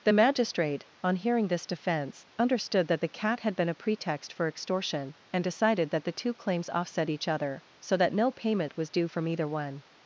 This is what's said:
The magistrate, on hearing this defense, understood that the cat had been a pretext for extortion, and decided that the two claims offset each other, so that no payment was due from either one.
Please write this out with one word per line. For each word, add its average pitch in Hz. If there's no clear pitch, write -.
The 214
magistrate, 208
on 185
hearing 220
this 170
defense, 160
understood 226
that 165
the 165
cat 220
had 208
been 170
a 165
pretext -
for 170
extortion, 156
and 180
decided 180
that 156
the -
two -
claims 175
offset 170
each 151
other, 147
so -
that 180
no 214
payment 208
was 160
due 170
from 165
either 165
one. 143